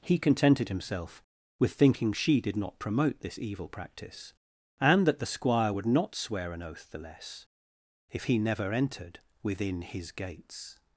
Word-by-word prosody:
He 175 Hz, -1 st, +2 dB
contented 140 Hz, -5 st, +4 dB
himself 95 Hz, -2 st, -7 dB, 0.4 s
with -, -, +2 dB
thinking 125 Hz, -6 st, +5 dB
she 140 Hz, +5 st, +3 dB
did 105 Hz, -2 st, -5 dB
not 100 Hz, -3 st, -5 dB
promote 135 Hz, +7 st, 0 dB
this -, -, -9 dB
evil 100 Hz, -8 st, -8 dB
practice, -, -, -13 dB, 0.5 s
and 170 Hz, +8 st, +6 dB
that 150 Hz, -2 st, +3 dB
the -, -, -5 dB
squire 115 Hz, -5 st, +1 dB
would 100 Hz, +2 st, -5 dB
not 115 Hz, -, +2 dB
swear 90 Hz, -5 st, -4 dB
an 85 Hz, 0 st, -10 dB
oath 80 Hz, -2 st, -13 dB
the -, -, -10 dB
less, -, -, -13 dB, 0.6 s
if -, -, -7 dB
he 125 Hz, -, +2 dB
never 105 Hz, -2 st, -1 dB
entered 120 Hz, -8 st, -3 dB, 0.2 s
within 95 Hz, -3 st, -4 dB
his 90 Hz, 0 st, -10 dB
gates. 90 Hz, -5 st, -11 dB
110 Hz, 165 wpm, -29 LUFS, 95-135 Hz, 0.6 s, and